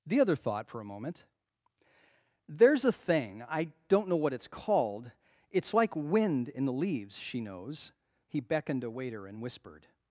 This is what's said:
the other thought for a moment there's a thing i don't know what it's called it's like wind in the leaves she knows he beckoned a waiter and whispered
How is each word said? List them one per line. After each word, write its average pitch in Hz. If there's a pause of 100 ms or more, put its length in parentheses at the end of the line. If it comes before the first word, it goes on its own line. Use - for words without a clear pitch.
the 196
other 208
thought 110
for 117
a 104
moment 104 (1200)
there's 233
a 247
thing 117
i 156 (160)
don't 196
know 180
what 151
it's 123
called 120 (400)
it's -
like 220
wind 156
in 131
the 131
leaves 131
she -
knows 107 (360)
he -
beckoned 139
a 120
waiter 113
and 104
whispered 87 (200)